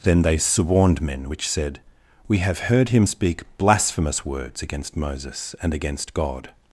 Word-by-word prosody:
Then 85 Hz, -2 st, +5 dB
they 80 Hz, -1 st, +3 dB
suborned 90 Hz, +2 st, +4 dB
men, 65 Hz, -3 st, -6 dB
which 75 Hz, -, -4 dB
said, 70 Hz, -3 st, -3 dB, 0.5 s
We 105 Hz, -, +3 dB
have 90 Hz, +4 st, -2 dB
heard 125 Hz, 0 st, +4 dB
him 115 Hz, -5 st, +6 dB
speak 90 Hz, -4 st, -1 dB
blasphemous 95 Hz, -6 st, +3 dB
words 65 Hz, -2 st, -7 dB
against -, -, -8 dB
Moses, 70 Hz, -3 st, -7 dB
and 80 Hz, -, -1 dB
against 75 Hz, -1 st, -5 dB
God. -, -, -4 dB
80 Hz, 160 wpm, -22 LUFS, 70-95 Hz, 0.5 s, him